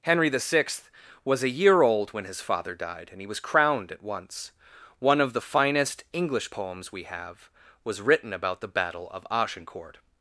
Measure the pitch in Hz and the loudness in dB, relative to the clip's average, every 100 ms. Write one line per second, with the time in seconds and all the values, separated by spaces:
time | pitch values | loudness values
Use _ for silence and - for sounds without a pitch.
0 | - 170 156 131 - 160 - - - - | 2 2 2 0 2 0 0 -6 -12 -20
1 | - - 135 131 131 131 196 185 127 107 | -20 -10 -2 0 0 4 6 8 6 4
2 | 101 110 95 95 - 90 92 87 85 85 | 0 -6 -8 -10 -2 -2 -2 -8 -10 -10
3 | 87 95 98 104 - 160 151 135 90 - | -14 -14 -10 -10 2 4 4 2 -4 -12
4 | 104 95 92 - - _ - - - _ | -8 -8 -10 -14 -14 _ -20 -20 -20 _
5 | 131 143 139 117 - 147 143 143 139 - | 2 4 4 0 0 2 2 2 -2 -6
6 | - 170 175 120 - - 95 92 92 95 | -10 -4 -2 -2 -4 -8 -8 -10 -12 -14
7 | 82 87 87 90 - _ - _ 117 98 | -10 -12 -12 -16 -20 _ -20 _ -8 -2
8 | 107 156 113 92 95 92 104 98 87 85 | 4 2 2 -4 -4 -4 -4 -2 -2 -6
9 | 90 92 - 113 107 - 82 90 82 - | -12 -12 -4 -2 -2 -4 -14 -14 -16 -20
10 | _ _ | _ _